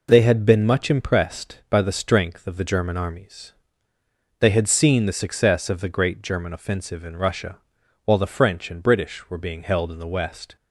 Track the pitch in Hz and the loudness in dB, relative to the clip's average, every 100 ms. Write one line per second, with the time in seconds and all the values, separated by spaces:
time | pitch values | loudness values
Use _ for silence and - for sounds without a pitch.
0 | - 117 117 117 107 110 107 131 - 143 | 6 6 6 4 4 4 4 0 0 -2
1 | - 113 82 - - - _ 104 98 - | 2 0 0 -6 -16 -20 _ 0 0 -6
2 | - 110 85 - - 90 90 95 87 90 | 0 2 2 -8 -12 -8 -2 -2 -2 -6
3 | 87 85 98 - - _ _ _ _ _ | -6 -8 -18 -20 -20 _ _ _ _ _
4 | _ _ _ _ 113 107 104 - 156 127 | _ _ _ _ 4 4 0 2 4 4
5 | 101 - 98 - 110 87 - 92 95 90 | 0 -4 -8 0 2 2 -2 -6 -4 -2
6 | 92 90 - 90 87 82 - 98 - 85 | -2 -2 -8 -6 -6 -10 -6 -6 -6 -12
7 | 85 85 92 - 85 - _ _ _ _ | -12 -4 -4 -4 -12 -16 _ _ _ _
8 | - 104 95 - 123 87 - 87 117 110 | 0 2 0 2 0 0 -12 -4 2 2
9 | 78 - - 87 87 82 82 90 85 82 | 0 -12 -12 -10 -8 -10 -2 -2 -2 -8
10 | 82 90 82 - - - _ | -6 -6 -6 -10 -20 -20 _